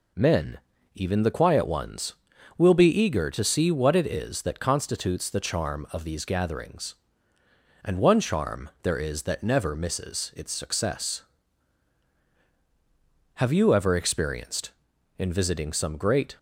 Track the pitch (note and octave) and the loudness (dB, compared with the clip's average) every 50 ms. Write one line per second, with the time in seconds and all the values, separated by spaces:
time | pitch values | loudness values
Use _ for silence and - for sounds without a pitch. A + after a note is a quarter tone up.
0 | _ _ _ - A#2 D3+ D#3+ F#2 D2 B1 A#1 - _ _ _ _ _ _ _ - | _ _ _ 2 4 4 4 2 0 -4 -12 -14 _ _ _ _ _ _ _ -6
1 | F#2+ F2 G2+ G#2+ G#2+ A2+ - - D#3+ F3+ D#3+ A#2 C2 - D#2+ C#2+ A#1 A1 G#1 - | -2 0 2 2 2 2 2 4 4 4 4 2 2 0 -2 -4 -4 -6 -8 -10
2 | - - - _ _ _ _ _ - - - - E3 F3+ F3+ E3+ F3+ E3+ D3+ G3 | -10 -10 -10 _ _ _ _ _ -20 -20 0 4 6 6 8 8 6 6 6 4
3 | A3 G#3 C3 F#2+ D#2+ D2 - - G#2 - - D3+ D#3 F3 E3+ C3+ B2 C3+ D#3+ F#3 | 0 2 2 0 -2 0 -2 -2 -2 0 2 2 2 2 2 4 4 4 4 4
4 | D#3 - - D2 A#1 - - - - F2+ - - - C3 C3+ D3 - - A#2+ - | 0 0 -4 -6 -6 -6 -10 -6 -4 -4 -6 -2 0 0 0 0 0 -4 -6 -2
5 | - G2 F2+ F2 - - - G2+ - - - E2+ D#2+ D2 D2 D#2 C#2+ - - E2+ | -2 -2 -2 -2 -4 -4 -4 -4 -4 -2 -4 -2 -2 -2 -4 -6 -8 -8 -8 -8
6 | D#2+ E2 D#2+ D2+ - - G2 F2+ F2+ E2 D#2 B1 A#1 - - - - - - _ | -6 -6 -8 -8 -4 -4 -2 -2 -2 -2 -4 -8 -10 -12 -14 -12 -12 -12 -12 _
7 | _ _ _ _ _ _ _ _ _ _ _ _ _ _ _ _ - G#2 F#2 F2+ | _ _ _ _ _ _ _ _ _ _ _ _ _ _ _ _ -6 -6 -2 4
8 | A2 E3+ G#3+ A3+ - - - D#2 D2 A1 G#1+ B1+ C2 - _ _ - F#2+ D#2+ C2 | 4 6 6 4 2 0 -2 -2 -2 -4 -8 -10 -12 -16 _ _ -2 -2 0 0
9 | D2+ D#2 D2+ D#2+ - - E2+ - - G#2+ B2+ C#3 G2 D#2 D2 D#2+ F2+ - - - | -2 -4 -4 -4 -4 -4 -4 -2 -2 0 0 0 0 -2 -4 -4 -4 -4 -4 -6
10 | - - - - - - - - D#2+ - - - - - - - A#2 G2 - - | -8 -8 -8 -8 -8 -8 -10 -12 -10 -10 -8 -10 -6 -6 -4 -2 -2 -2 -4 -4
11 | - - - - - _ _ _ _ _ _ _ _ _ _ _ _ _ _ _ | -6 -8 -8 -8 -12 _ _ _ _ _ _ _ _ _ _ _ _ _ _ _
12 | _ _ _ _ _ _ _ _ _ _ _ _ _ _ _ _ _ _ _ _ | _ _ _ _ _ _ _ _ _ _ _ _ _ _ _ _ _ _ _ _
13 | _ _ _ _ _ _ _ - C3 A#2+ D3 F#3+ A3 G#3 B2 G2+ F2+ F#2+ F2+ F2 | _ _ _ _ _ _ _ -2 0 2 2 4 4 6 4 4 4 2 0 2
14 | - - - - D#2+ C#2+ C2+ A#1+ - - - - - - _ _ _ _ _ _ | 0 -2 -2 -2 -2 -2 -4 -8 -10 -8 -8 -10 -10 -10 _ _ _ _ _ _
15 | _ _ _ - F#2+ F#2 E2+ G2+ F#2 F2 F2 D#2 D2+ D2+ D#2 - - D#2+ D#2 D2 | _ _ _ -6 -4 -2 0 0 0 0 -2 -2 -4 -6 -4 -4 -4 -4 -6 -2
16 | - G2+ B2 C#3+ - - - _ | 0 2 2 2 0 -2 -10 _